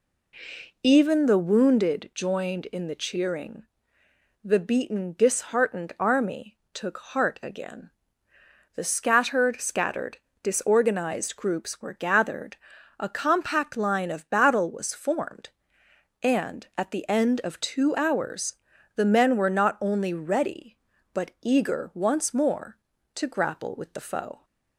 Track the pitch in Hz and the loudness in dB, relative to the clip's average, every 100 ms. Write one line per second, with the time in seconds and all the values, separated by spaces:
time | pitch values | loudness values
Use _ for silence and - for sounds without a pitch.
0 | _ _ _ - - - - _ 254 285 | _ _ _ -20 -18 -18 -20 _ 6 6
1 | 294 311 285 196 170 214 269 247 180 147 | 6 4 4 4 4 6 6 6 4 0
2 | - - 185 190 185 185 - 180 170 147 | -8 -6 -2 -2 -2 -6 -8 -8 -8 -8
3 | - 180 185 160 - - _ _ _ _ | -6 -4 -4 -4 -8 -16 _ _ _ _
4 | _ _ _ _ 196 202 175 240 240 208 | _ _ _ _ 0 0 2 0 0 -4
5 | 185 170 240 - - 233 247 180 170 - | -6 2 4 4 -2 0 0 -2 -10 -2
6 | 196 262 208 - - _ _ - 190 - | 0 2 0 -6 -14 _ _ -10 -10 -10
7 | - 269 202 - - - - - 175 _ | -6 -2 -2 -2 -14 -12 -14 -16 -20 _
8 | _ _ _ _ _ _ _ - 151 - | _ _ _ _ _ _ _ -8 -4 -2
9 | 240 226 240 269 247 240 - - 175 - | 4 4 4 0 0 -2 -6 -2 -2 -4
10 | - - _ _ 202 185 - 220 226 196 | -10 -12 _ _ -4 -2 4 4 4 0
11 | 170 - - - 202 165 - - 151 - | -4 -6 -8 -4 -4 -4 -6 -12 -14 -8
12 | 175 202 - - - - - - - - | 2 2 2 -6 -12 -18 -20 -20 -20 -10
13 | 202 - 294 359 - 311 294 240 202 196 | -8 -2 2 2 2 -2 -2 -2 0 0
14 | 180 160 _ 208 262 240 170 - - - | -2 -8 _ 4 4 4 0 -4 -10 -4
15 | - 320 - - - _ _ _ _ _ | -2 -2 -4 -10 -20 _ _ _ _ _
16 | _ _ 247 233 165 - - - 190 196 | _ _ 0 0 -2 -10 -10 -6 -4 -6
17 | - 214 233 247 175 - - - 277 - | -2 0 2 0 -4 -8 -6 0 0 0
18 | 311 254 - - - - _ _ _ - | 0 0 -2 -6 -8 -10 _ _ _ 0
19 | 208 220 262 233 190 196 208 - 202 202 | 4 4 4 4 2 2 2 0 -2 -2
20 | 190 170 156 214 294 - 233 _ _ _ | -2 -4 -2 0 0 -6 -18 _ _ _
21 | _ 190 175 _ 226 269 196 - - 175 | _ -6 -6 _ 2 2 2 -4 -6 -2
22 | 202 302 - 247 294 - - _ _ _ | 0 0 -2 0 0 0 -8 _ _ _
23 | _ - 269 208 160 156 - - - - | _ -8 -6 -2 -4 -4 -10 -10 -10 -12
24 | - - - - _ _ _ | -8 -8 -8 -16 _ _ _